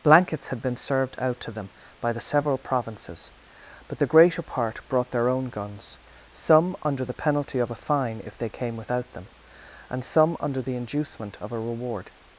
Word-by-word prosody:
Blankets 155 0 +6
had 125 -3 -6
been 125 -2 -2
served 135 0 +2
out 125 -1 -2
to - - -5
them 105 -3 -9 0.3
by 120 - 0
the 115 0 -5
several 145 -2 +5
provinces, 115 -10 -2 0.6
but - - -9
the - - +3
greater 165 +2 +7
part 120 -8 -4
brought 125 -1 0
their 120 0 +2
own 130 +1 0
guns; 105 -4 -6 0.3
some 165 +4 +4
under 140 -4 -1
the 125 - -6
penalty 145 -3 -1
of 120 - 0
a 120 - -6
fine 125 -4 -1
if 110 - -12
they 115 -2 -3
came 115 0 -5
without 125 +2 -4
them, 90 - -13 0.6
and 125 +1 -4
some 155 +5 +5
under 135 -3 -2
the 130 0 -4
inducement 120 -3 -4
of 105 - -8
a 115 - -3
reward. 115 -2 -6
125 Hz, 190 wpm, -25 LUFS, 115-145 Hz, 0.6 s, greater